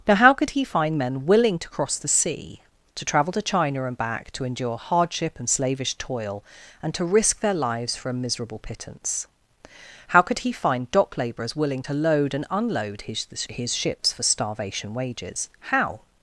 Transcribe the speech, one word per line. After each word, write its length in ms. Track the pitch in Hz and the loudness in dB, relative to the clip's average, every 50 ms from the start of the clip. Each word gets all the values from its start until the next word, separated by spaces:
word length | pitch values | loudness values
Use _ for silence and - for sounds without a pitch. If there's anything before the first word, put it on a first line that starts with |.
| _ | _
Now, 80 | - 202 | 4 6
how 180 | 190 240 254 269 | 8 8 8 8
could 180 | - 302 269 | 6 0 -2
he 120 | - 277 269 | -2 -4 -4
find 340 | - - 170 156 156 160 | 0 0 0 0 2 0
men 280 | 147 127 127 131 135 135 | 0 0 0 -2 -2 4
willing 340 | 156 202 226 240 226 180 165 | 6 6 6 6 4 0 -2
to 100 | - - | -6 -8
cross 280 | - - 190 - - | -4 -4 -2 -2 -2
the 100 | - - | -4 -2
sea, 560 | 180 - - - 175 147 - 80 - - - _ _ _ _ _ _ _ | 0 2 2 2 0 -2 -6 -10 -14 -16 -18 _ _ _ _ _ _ _
to 100 | - 147 | -8 -6
travel 260 | - - 151 147 180 180 | 2 2 2 2 2 0
to 80 | 214 | -2
China 440 | 202 - - 185 160 143 139 135 131 | -2 0 2 2 2 2 0 -2 -4
and 120 | 127 123 | -4 -4
back, 340 | - 117 113 113 - - - | -4 -4 -4 -4 -6 -8 -10
to 140 | - - 139 | -8 -6 -4
endure 320 | 123 123 - 131 120 117 | -4 -2 -2 -2 -2 -4
hardship 600 | 117 - - 180 175 175 170 - - 170 160 - | -4 -2 2 4 4 4 4 0 -4 -4 -4 -4
and 100 | - 123 | -4 -2
slavish 480 | - - - 135 131 135 135 131 - - | -2 0 2 2 0 0 0 -2 -6 -4
toil 480 | _ - - 131 117 107 101 98 101 _ - - - - - - _ | _ -6 -6 -4 -4 -4 -4 -6 -6 _ -16 -20 -20 -20 -20 -18 _
and 120 | - 156 - | -6 -6 -2
to 100 | - 180 | -2 0
risk 360 | 170 190 220 214 - - - | 4 4 4 4 4 0 2
their 120 | - 208 190 | 0 0 2
lives 420 | 165 139 120 113 117 120 120 - | 2 0 0 0 -2 -4 -6 -6
for 140 | - - 131 | -6 -4 -4
a 40 | 127 | -4
miserable 460 | 123 127 120 - - 120 110 110 107 | -2 -2 -4 -4 -4 -6 -8 -8 -12
pittance? 680 | - - 113 - - - - - - - - - - _ _ _ _ _ _ _ - - - - - - - - - | -10 -12 -12 -12 -12 -16 -16 -10 -8 -6 -6 -6 -8 _ _ _ _ _ _ _ -20 -20 -20 -20 -20 -20 -20 -20 -8
How 140 | - - 180 | 6 6 6
could 180 | 180 - 240 - | 6 6 -2 -4
he 120 | - 247 | -2 -6
find 400 | 240 - - 165 131 123 127 - | -6 0 0 0 0 0 -2 2
dock 260 | - 196 202 - - | 4 4 4 4 0
labourers 380 | - 127 120 113 - 117 117 - | -4 -4 -4 -4 -6 -8 -6 -2
willing 280 | 151 151 143 135 131 | -2 0 0 0 -4
to 120 | 127 - | -4 -4
load 400 | 143 147 156 165 156 147 143 139 | -2 0 2 2 4 4 2 0
and 140 | 139 139 151 - | 0 -4 -4 -2
unload 520 | 185 202 233 233 180 113 107 104 101 104 | -2 -2 -2 0 -2 -2 -4 -4 -8 -8
his 240 | - - 113 - - _ - - - - | -10 -8 -8 -8 -8 _ -8 -10 -10 -8
his 260 | - - 120 123 | -6 -6 -4 -4
ships 400 | - - - 156 - _ - - | -4 -2 -2 -4 -4 _ 0 0
for 100 | - - | 0 2
"starvation 720 | 120 - - - 117 107 107 - 107 98 - - - 104 107 | 0 0 0 0 -2 -4 -2 -6 -6 -6 -6 -8 -8 -6 -4
wages"? 540 | 127 131 127 117 - - - - - - - - _ | -4 -4 -4 -6 -8 -10 -8 -8 -8 -10 -10 -12 _
How? 400 | - - 269 269 233 - - - _ _ _ _ | -6 -2 0 0 0 -2 -4 -10 _ _ _ _